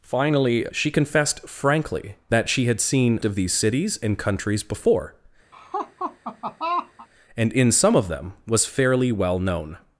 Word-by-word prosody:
Finally 135 -3 +1
she 150 - -1
confessed 150 0 +1
frankly 140 -8 -2
that 115 -1 +2
she 130 - +2
had 120 -3 0
seen 120 -3 +2
of 105 -2 -1
these 90 -3 -1
cities 145 - +1
and 105 -3 -3
countries 105 +1 -2
before, 470 - -1 2.2
and 115 -1 0
in 125 -2 +4
some 115 - +6
of - - +3
them 90 +3 -9
was 115 0 +4
fairly 130 -1 +1
well 90 -5 -1
known. 85 -5 -4
115 Hz, 140 wpm, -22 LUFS, 105-140 Hz, 2.2 s, some